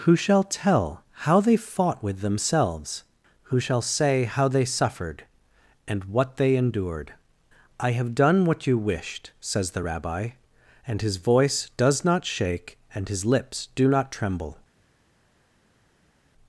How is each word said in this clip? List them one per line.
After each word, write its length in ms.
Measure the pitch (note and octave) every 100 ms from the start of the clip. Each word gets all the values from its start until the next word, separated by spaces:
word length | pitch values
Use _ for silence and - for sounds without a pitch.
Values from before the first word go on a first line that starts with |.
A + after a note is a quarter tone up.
Who 100 | -
shall 280 | E3+ - G3
tell 600 | G3 - G3+ D#3 D#2+ D#2+ _
how 300 | - D3 F#3
they 140 | G#3+
fought 460 | A3+ - - F3+ -
with 200 | G#2 G2
themselves, 800 | G#2 G#2 - D#3+ G#2+ D#2+ D2+ - _ _ _ _
who 160 | _ B2+
shall 240 | - B2
say 420 | - - D3 C3+
how 240 | A2+ C3 C#3
they 160 | C3+
suffered, 640 | B2+ - A#2+ - E2+ C#2+ - _ _ _ _ _ -
and 200 | G#2 F#2+
what 320 | A2 C3 -
they 180 | C3+ C3
endured? 560 | B2 G#2+ F2+ D#2 D2 - _ _ _ _ _ -
"I 100 | B2
have 240 | A#2+ A#2+ A#2+
done 300 | C#3+ F#3+ F3
what 200 | D#3 -
you 120 | A#2+
wished," 540 | G#2 E2 - - - _
says 300 | - G#2+ F#2
the 120 | F#2+
Rabbi, 520 | E2+ D#2+ E2 E2+ A2+ - _ _ _ _ -
and 140 | G#2+
his 160 | G#2+ G2
voice 540 | A#2+ A#2+ C#3 - - -
does 260 | B2 C#3
not 220 | F3 F3 -
shake, 520 | - F#2+ F2 - - _
and 160 | G#2 F#2+
his 160 | G2+
lips 440 | G2+ C3 - - -
do 140 | - C3
not 220 | C#3 C3
tremble. 480 | - G#2 F2+ D#2 - _ _ _ _ _ _ _ _ _ _ _ _ _ _ _ _ _ _